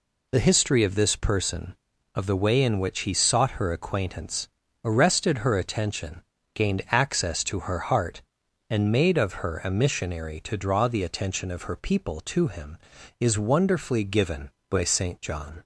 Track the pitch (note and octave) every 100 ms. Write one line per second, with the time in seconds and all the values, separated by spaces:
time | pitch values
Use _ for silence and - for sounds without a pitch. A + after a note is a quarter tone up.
0 | _ _ _ C3 A#2 F#3 - C3 G2+ G2
1 | G#2 - - G2+ - E2 E2+ - _ _
2 | _ - F#2+ F#2+ G#2 B2+ C3 G2+ F#2 -
3 | - F2 - A#2+ B2+ - F#2 E2+ - G2+
4 | F#2+ - D2 - - _ _ _ A#2 A2
5 | F3 - - C3 B2 G2+ - - G#2+ -
6 | D#2 D#2 _ _ _ - G#2 F#2+ - A#2+
7 | C#3 - F2+ - - F#2+ - F2 - B2+
8 | E2+ - _ _ _ _ _ G#2+ G#2 A#2
9 | F3 E3 G2+ - F2+ E2 - G2 C#3 -
10 | A2 E2+ D#2+ D#2 - G#2 G2 G2 B2 A#2
11 | F2 - G2 - F#2 F2 - F2 - F#3+
12 | - D#2 - - D#3+ F2+ D2 D#2+ - -
13 | - _ A#2+ G#2 G#2+ D3 F#3+ F3 - A#2
14 | G2 G#2 F2+ D2+ C#2+ _ _ F#2 F2 -
15 | F#2 - - D#2+ D2 D#2+